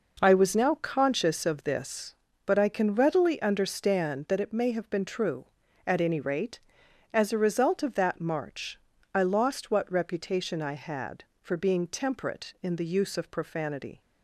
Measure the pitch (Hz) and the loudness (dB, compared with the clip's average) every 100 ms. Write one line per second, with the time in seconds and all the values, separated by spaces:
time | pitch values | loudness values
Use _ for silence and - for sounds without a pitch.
0 | _ - 190 190 190 214 262 311 - - | _ 2 6 8 6 4 2 0 -2 2
1 | 269 247 170 156 170 151 - 131 - - | 2 2 0 0 -2 -2 -2 -4 -6 -12
2 | - _ _ _ - 196 208 - 214 208 | -14 _ _ _ 0 2 2 2 0 4
3 | 285 370 349 302 208 202 190 - 202 190 | 4 6 2 2 0 0 -2 0 0 2
4 | 156 135 151 190 185 220 247 226 - 202 | 0 -4 -2 -2 -2 -2 -2 -2 -4 -4
5 | 185 - 202 127 - _ _ _ - 180 | -4 -2 -2 -2 -12 _ _ _ -2 0
6 | 170 160 131 143 233 - _ _ _ _ | 2 0 -2 -4 -4 -10 _ _ _ _
7 | _ 226 208 220 214 202 262 370 285 208 | _ 0 2 2 2 4 2 2 -2 0
8 | 185 - 165 156 120 - - - _ _ | -2 -2 -4 -4 -6 -12 -12 -12 _ _
9 | _ 190 185 202 254 - - 208 - 180 | _ 0 2 2 0 -2 -2 -2 0 -2
10 | 170 170 - 185 - 165 151 143 - 143 | -2 -6 -4 -4 -2 -4 -6 -8 -8 -6
11 | 107 - - _ - 170 190 180 175 - | -6 -10 -20 _ -6 -2 0 0 -2 -4
12 | 269 262 143 - - - 185 170 170 190 | -4 -4 -6 -8 -14 -8 -4 -4 -2 0
13 | 196 - - - 151 165 156 139 117 - | -2 -4 -6 -8 -6 -6 -4 -6 -10 -16
14 | _ _ | _ _